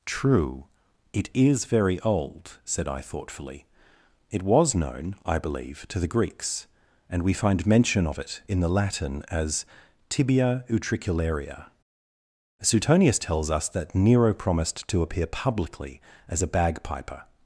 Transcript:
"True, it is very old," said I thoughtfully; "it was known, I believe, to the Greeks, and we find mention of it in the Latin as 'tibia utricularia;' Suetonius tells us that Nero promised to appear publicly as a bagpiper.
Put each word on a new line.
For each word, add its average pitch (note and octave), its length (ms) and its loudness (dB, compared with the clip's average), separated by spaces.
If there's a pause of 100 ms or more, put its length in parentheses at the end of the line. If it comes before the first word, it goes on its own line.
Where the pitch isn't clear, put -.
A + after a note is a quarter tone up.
"True, D2 600 2 (480)
it G2 200 -2
is C3 320 4
very F#2+ 360 2
old," E2 640 -4
said D#2+ 220 -4
I C2+ 140 -6
thoughtfully; C#2+ 640 -12 (640)
"it G2+ 140 -4
was B2+ 300 4
known, D#2 420 -4 (100)
I E2 120 0
believe, C#2+ 520 -8
to G2 100 -4
the F2 80 0
Greeks, - 600 -4 (420)
and F2 140 -2
we F#2+ 100 2
find F#2+ 320 2
mention G#2+ 420 4
of C#2+ 100 -4
it - 300 -12
in F#2+ 120 0
the F2 100 2
Latin E2+ 600 -2
as D#2+ 360 -2 (440)
'tibia B2+ 600 2
utricularia;' E2 1000 -2 (920)
Suetonius D3 560 4
tells D#2 320 -2
us D2+ 200 -2
that D#2+ 260 -6
Nero A2+ 380 6
promised - 540 -2
to F2+ 140 0
appear E2 240 -2
publicly D#2 760 -6 (280)
as D#2 140 -4
a F#2 60 0
bagpiper. D#2 760 -4 (220)